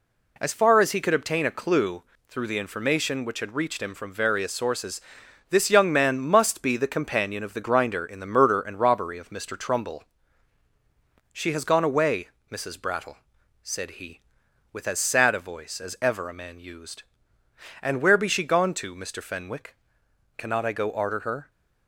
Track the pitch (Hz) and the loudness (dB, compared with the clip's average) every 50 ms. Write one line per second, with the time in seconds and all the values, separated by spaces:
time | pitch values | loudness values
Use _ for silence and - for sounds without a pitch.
0 | _ _ _ _ _ _ _ _ - - - - 220 226 226 220 202 - - 190 | _ _ _ _ _ _ _ _ -6 -6 0 4 6 8 8 8 6 4 0 -2
1 | - 180 160 147 - - 156 165 156 123 - - - 175 180 147 107 95 87 87 | 0 2 0 0 0 -2 -2 0 0 -2 -4 -4 0 2 4 4 4 2 -2 -6
2 | _ _ _ _ _ _ - 127 120 110 110 104 101 95 - 110 110 135 156 160 | _ _ _ _ _ _ -6 -6 -4 -2 -2 -4 -4 -6 -8 -2 0 0 0 0
3 | - - 139 131 123 117 113 - 113 104 110 143 160 156 - - 110 98 98 - | 0 -4 -4 -4 -4 -6 -6 -6 -8 -6 -4 -4 -4 -4 -6 -8 -8 -8 -8 -10
4 | 104 101 92 104 110 113 107 98 98 90 - - 123 123 120 - - 92 - - | -12 -12 -4 0 0 2 2 0 -2 -4 -4 -2 -2 -2 -2 -4 -6 -10 -10 -12
5 | - - - - - - - _ _ _ 170 196 - - 202 202 196 180 151 139 | -14 -18 -20 -20 -20 -20 -20 _ _ _ 2 2 4 6 6 6 6 6 4 4
6 | 139 135 131 131 131 147 185 220 220 - - - - 131 120 117 131 135 - 160 | 4 4 2 0 0 4 6 6 6 4 -4 -2 -2 -2 0 0 -2 -2 -2 -4
7 | 147 - - 113 101 98 104 104 107 101 98 113 101 117 123 127 127 117 98 90 | -4 0 0 0 0 0 -4 -6 -8 -6 -8 -8 -2 2 2 4 4 2 -2 -4
8 | 85 - 101 95 95 98 107 123 135 117 104 98 - 104 101 98 117 123 120 101 | -6 -8 -10 -12 -10 0 6 6 6 8 6 2 0 -4 -4 2 4 4 4 2
9 | 92 85 87 87 85 - 101 98 - - 98 - - - 127 120 107 90 78 73 | 0 -8 -8 -12 -12 -12 -12 -12 -10 -10 -12 -10 -4 -2 -2 -2 -2 -6 -10 -12
10 | - _ _ _ _ _ _ _ _ _ _ _ _ _ _ _ _ _ _ _ | -16 _ _ _ _ _ _ _ _ _ _ _ _ _ _ _ _ _ _ _
11 | _ _ _ _ _ _ _ - - 165 151 151 - - 160 165 165 151 131 147 | _ _ _ _ _ _ _ -4 -2 -2 -2 -2 0 2 2 4 4 2 2 2
12 | 160 151 120 92 85 _ _ _ _ _ 110 101 - 95 85 - - 95 90 82 | 2 2 0 -2 -6 _ _ _ _ _ -12 -12 -10 -12 -12 -8 -6 -4 -4 -4
13 | - 85 73 _ _ _ _ _ _ _ _ _ _ - - - 90 85 - - | -8 -12 -18 _ _ _ _ _ _ _ _ _ _ -10 -8 -8 -8 -10 -12 -16
14 | 92 82 80 _ _ _ _ _ _ _ _ _ _ _ - 107 - - - - | -16 -16 -16 _ _ _ _ _ _ _ _ _ _ _ -14 -8 -6 -4 -4 -2
15 | - - - 127 127 123 107 95 90 92 85 80 80 - - - 90 92 - _ | -2 2 4 4 4 4 2 0 -6 -10 -14 -14 -12 -12 -12 -10 -10 -12 -6 _
16 | 127 127 113 95 87 87 87 90 87 87 85 87 87 90 85 82 82 - - - | 0 0 0 -2 -8 -8 -10 -12 -14 -14 -16 -16 -16 -16 -16 -14 -14 -16 -16 -18
17 | - _ _ _ _ _ _ _ _ _ _ _ - - - - - 139 139 127 | -18 _ _ _ _ _ _ _ _ _ _ _ -20 -20 -20 -6 -4 -4 -2 2
18 | 135 185 202 196 208 196 - 196 165 143 165 175 185 185 180 - - 95 90 92 | 6 6 6 6 4 0 -2 -2 0 2 2 2 4 2 -2 -6 -8 -10 -10 -10
19 | 95 - - - - - 101 92 90 90 117 147 _ - _ _ _ _ _ _ | -12 -10 -10 -12 -8 -6 -8 -8 -6 -8 -10 -10 _ -18 _ _ _ _ _ _
20 | _ _ _ _ _ _ _ - - 113 113 113 113 113 107 110 104 107 - 107 | _ _ _ _ _ _ _ -12 -6 -4 -2 -2 -2 -2 -2 -2 -4 -2 -2 -2
21 | 104 101 107 104 - 113 117 139 147 _ _ _ _ _ _ _ _ | -2 -2 -4 -4 -4 -6 -6 -6 -10 _ _ _ _ _ _ _ _